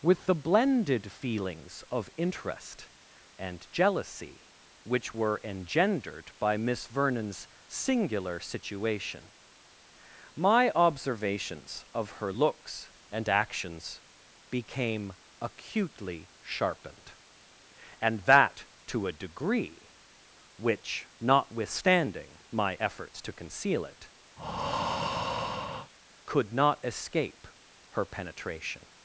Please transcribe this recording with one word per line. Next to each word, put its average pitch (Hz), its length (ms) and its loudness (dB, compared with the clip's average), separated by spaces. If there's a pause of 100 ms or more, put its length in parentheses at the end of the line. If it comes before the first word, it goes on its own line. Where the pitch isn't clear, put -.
With 180 220 6
the 185 100 6
blended 165 760 4
feelings 92 800 -4
of 120 260 -2
interest - 720 -4 (480)
and 90 340 -8
jealousy 135 800 -2 (300)
which 123 320 -2
were 107 300 2
engendered 101 960 -2
by 107 180 2
Miss 120 300 -2
Vernon's 120 600 -2 (200)
singular 110 720 -2
situation, 104 880 -4 (1080)
my 220 380 6
observations 107 1200 0
of 110 200 -2
her 98 200 -4
looks - 600 0 (200)
and 107 160 -2
actions 95 720 0 (500)
became 113 640 -2 (260)
acutely 101 880 -6 (100)
sharpened, - 760 -6 (840)
and 110 220 0
that 131 460 6 (200)
to 104 180 -2
a 90 60 0
degree 95 880 -4 (580)
which, - 520 -2 (120)
notwithstanding 117 1200 2 (100)
my 101 280 0
efforts - 460 -4
to 104 100 -6
conceal 95 500 -4
it, - 280 -14 (2250)
could 110 260 0
not 139 320 2
escape - 600 -4 (440)
her 104 140 0
penetration. - 840 -8 (180)